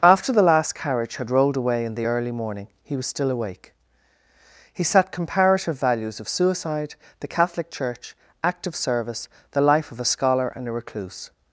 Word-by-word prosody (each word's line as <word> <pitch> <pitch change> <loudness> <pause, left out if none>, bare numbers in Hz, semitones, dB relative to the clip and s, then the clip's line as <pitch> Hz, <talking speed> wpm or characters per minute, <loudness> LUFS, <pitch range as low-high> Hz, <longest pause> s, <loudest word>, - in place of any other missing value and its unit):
After 190 +8 +8
the 220 -5 +6
last 160 -4 +5
carriage 125 -6 -3
had 125 -3 -6
rolled 135 +2 +4
away 120 -3 0
in 115 - -5
the 115 0 -3
early 120 +1 -1
morning, 110 -3 -6 0.2
he 145 - -5
was 130 -2 -4
still 140 -1 -1
awake. 115 -7 -5 1.0
He 175 - -3
sat 190 +2 +5
comparative 185 -2 +2
values 115 -5 -1
of 110 - -10
suicide, 160 -5 -1 0.2
the - - -8
Catholic 170 -1 0
Church, 125 -6 -6 0.3
active 180 0 -2
service, 120 -1 -2 0.2
the 140 - +1
life 150 +2 +4
of 120 - -13
a 125 - -5
scholar 130 +1 +2
and 125 -2 -7
a - - -4
recluse. 105 -5 -8
130 Hz, 175 wpm, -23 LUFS, 120-170 Hz, 1.0 s, After